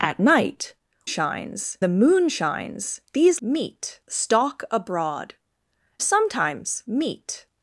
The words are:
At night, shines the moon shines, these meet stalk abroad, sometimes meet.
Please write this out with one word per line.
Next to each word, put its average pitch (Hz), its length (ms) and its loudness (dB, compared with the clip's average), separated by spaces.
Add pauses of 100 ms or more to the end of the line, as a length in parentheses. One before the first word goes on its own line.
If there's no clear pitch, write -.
At 156 140 -2
night, - 560 2 (320)
shines - 760 -6
the 185 80 2
moon 311 400 6
shines, - 720 -4 (120)
these 330 280 4
meet - 680 -6
stalk - 640 0
abroad, 170 640 -4 (680)
sometimes 254 880 -2
meet. - 600 -4 (160)